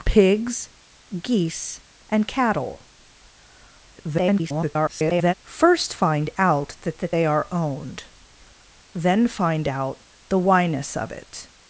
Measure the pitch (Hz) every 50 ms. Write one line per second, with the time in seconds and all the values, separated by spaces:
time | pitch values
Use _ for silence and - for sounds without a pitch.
0 | - _ - 220 190 185 202 214 233 240 240 - - - - - _ _ - -
1 | _ _ 214 175 - - 247 202 170 160 - - - - - - - _ _ _
2 | - - 220 214 214 - - 269 254 226 196 151 127 110 69 - - - _ _
3 | - - _ _ - - _ - - - - - - - - - - - - -
4 | - 160 143 170 180 185 202 196 165 160 143 156 160 147 - 156 156 151 - -
5 | 156 160 170 175 170 175 185 - - - - - 311 349 359 320 - - - -
6 | 190 160 156 147 151 151 - - 190 180 151 143 143 - - - - 185 - -
7 | 196 170 - 165 165 156 151 151 - - 180 175 165 147 135 127 - 127 - -
8 | - - - - - - - - - - - - - - - - - - - 180
9 | 160 180 185 214 240 240 - - 185 165 160 156 151 143 131 135 135 131 - -
10 | - _ - - - - 196 190 180 190 185 180 180 170 156 127 - - - -
11 | 110 - - - - _ - - - - _ - _